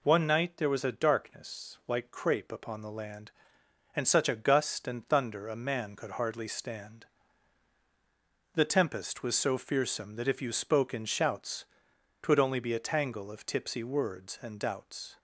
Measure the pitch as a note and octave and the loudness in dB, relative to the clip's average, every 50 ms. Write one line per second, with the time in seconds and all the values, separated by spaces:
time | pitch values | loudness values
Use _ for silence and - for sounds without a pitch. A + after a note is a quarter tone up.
0 | _ C#3+ D#3 E3+ D#3+ D3+ D3+ D#3+ E3+ F3 _ - D#3+ C#3+ C#3 C3 - C3 A2+ _ | _ 6 6 6 6 4 4 2 2 -2 _ -2 0 0 0 2 0 -2 0 _
1 | - D#3 C3+ A2+ - - - - - - - - - - - _ _ - A#2+ B2 | 4 4 4 4 0 -6 -20 -18 -16 -14 -14 -14 -14 -16 -18 _ _ -4 -4 -4
2 | A#2+ _ - - - F3 C#3+ G#2+ - _ A2 G#2+ - - G#2+ G#2+ G#2+ G#2+ G#2+ A2 | -4 _ -14 -2 0 2 2 2 -2 _ -12 -10 -8 -8 -8 -8 -8 -10 -8 -8
3 | G#2+ G#2 G#2 G#2 G#2+ - _ _ _ _ _ _ _ _ _ _ _ _ _ D3+ | -8 -8 -10 -14 -16 -18 _ _ _ _ _ _ _ _ _ _ _ _ _ -2
4 | C3+ - - E3 D3+ - B2 A2 A2 C#3+ C#3 D3 - - - - - C3 B2 A#2+ | 0 4 4 4 4 4 -2 0 4 6 6 6 4 0 -8 -6 -6 -6 -8 -8
5 | G#2+ _ D#3 C#3+ C3 A#2 G#2 G2+ G2+ A2 A2 A#2 A#2+ C#3 C#3 B2+ A2 G2+ G2+ - | -2 _ 2 2 2 0 -8 -8 -8 -8 -8 -6 -4 -4 -4 -4 -4 -6 -10 -12
6 | - G2 G2+ - A#2+ A2+ A2 A2+ A2+ G#2+ - - - C3 A2+ G#2+ G2+ G#2+ A2 A2+ | -10 -10 -4 -4 -4 -4 -2 -6 -8 -6 -8 -8 -8 -8 -8 -8 -10 -14 -16 -20
7 | - _ _ _ _ _ _ _ _ _ _ _ _ _ _ _ _ _ _ _ | -20 _ _ _ _ _ _ _ _ _ _ _ _ _ _ _ _ _ _ _
8 | _ _ _ _ _ _ _ _ _ _ _ D#3+ D#3 D3+ - F#3+ F3 D3 - G#2 | _ _ _ _ _ _ _ _ _ _ _ 2 2 4 6 4 4 4 0 -6
9 | F#2 - - - - B2 A#2 - - C#3+ C3 B2 - - D3 C3+ B2+ A#2+ - - | -6 -8 -10 -4 -4 -2 -2 0 0 0 0 0 -2 -2 0 0 0 0 -4 -6
10 | G2+ G2+ G#2+ A2 B2 C3+ B2+ - C#3 A#2+ A2 - - _ D#3 C#3+ C3 - - A#2 | -8 -10 -8 -2 0 0 0 0 -4 -4 -4 -4 0 _ 4 4 4 2 -2 -6
11 | A2 G#2+ - - E3+ D3 G#2+ - - - - - - _ _ _ _ _ _ _ | -4 -4 0 0 0 0 0 -2 -8 -10 -10 -10 -12 _ _ _ _ _ _ _
12 | _ _ _ _ - - D3+ C#3 C3+ C3 C3 B2+ A2+ A#2 A#2 A2+ - - - D#3 | _ _ _ _ 2 4 6 6 6 4 2 -2 0 0 -2 -2 -2 -2 -2 -2
13 | D3 C3 A2 G#2+ G2 G2+ G#2 - - - - C3+ - - - A#2+ A2+ A#2+ C3+ D3 | -2 -2 -4 -8 -8 -10 -12 -12 -8 -4 -4 -4 -4 -4 -6 -6 -6 -2 -2 0
14 | C3 G#2 F#2 F#2 F#2+ G2 - - - A#2 G#2+ G#2 B2+ A#2 G2 G2+ _ _ - - | 0 -2 -4 -8 -12 -14 -14 -12 -10 -12 -8 -4 -4 -4 -4 -6 _ _ -16 -14
15 | - - - _ | -14 -16 -16 _